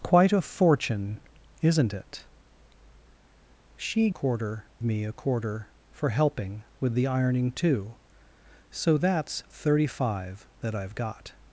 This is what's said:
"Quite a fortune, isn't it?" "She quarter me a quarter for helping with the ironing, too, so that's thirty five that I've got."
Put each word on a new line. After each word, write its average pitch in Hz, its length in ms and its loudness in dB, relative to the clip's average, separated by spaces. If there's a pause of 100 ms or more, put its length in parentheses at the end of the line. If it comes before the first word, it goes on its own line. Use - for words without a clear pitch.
"Quite 180 300 6
a 196 80 2
fortune, 107 760 0 (420)
isn't 156 320 4
it?" - 320 -14 (1500)
"She - 340 0
quarter 113 540 -4 (180)
me 107 220 0
a 107 80 -4
quarter 113 540 -4 (240)
for - 180 -2
helping 107 540 -2 (160)
with 123 160 0
the 123 120 2
ironing, 127 440 0
too, 117 440 -2 (760)
so - 260 0
that's 170 540 -2
thirty 151 360 2
five 98 600 -4 (140)
that 110 140 -4
I've 98 200 -6
got." - 380 -8 (200)